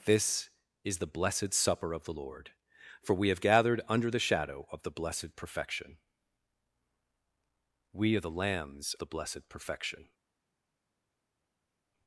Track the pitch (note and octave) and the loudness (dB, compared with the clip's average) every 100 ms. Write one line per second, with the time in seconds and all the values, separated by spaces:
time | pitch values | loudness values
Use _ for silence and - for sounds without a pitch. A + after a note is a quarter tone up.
0 | - G#2+ - - - _ _ _ G#2 F2+ | 6 4 4 -2 -6 _ _ _ -6 -4
1 | E2 E2 F#2 - G2+ - - F2 E2+ E2 | -4 0 0 0 -2 2 2 0 -2 -6
2 | - D#2 C2+ C2 - _ _ - - - | -6 -8 -10 -12 -18 _ _ -20 -20 -12
3 | - F#2 G2+ F#2 G#2 A2+ A#2 A#2 - A2+ | 0 2 4 4 6 8 6 0 2 0
4 | A#2 A#2 - F2+ D2 C#2 - C#2+ E2+ D2+ | 2 0 2 2 0 -8 -12 -8 -8 -4
5 | E2 - D#2+ - E2+ - D2 - - D#2 | -4 -4 -10 -12 -8 -6 -6 -8 -10 -20
6 | _ _ _ _ _ _ _ _ _ _ | _ _ _ _ _ _ _ _ _ _
7 | _ _ _ _ _ _ _ _ _ F#2 | _ _ _ _ _ _ _ _ _ 2
8 | G#2+ G#2+ E2+ E2 G2+ F#2 C#2+ C#2+ C#2+ - | 4 4 0 0 0 0 -4 -8 -10 -8
9 | - D#2+ D#2 D2 _ - - D2+ - - | -6 -6 -6 -10 _ -12 -8 -8 -8 -12
10 | D2+ _ _ _ _ _ _ _ _ _ | -20 _ _ _ _ _ _ _ _ _
11 | _ _ _ _ _ _ _ _ _ _ | _ _ _ _ _ _ _ _ _ _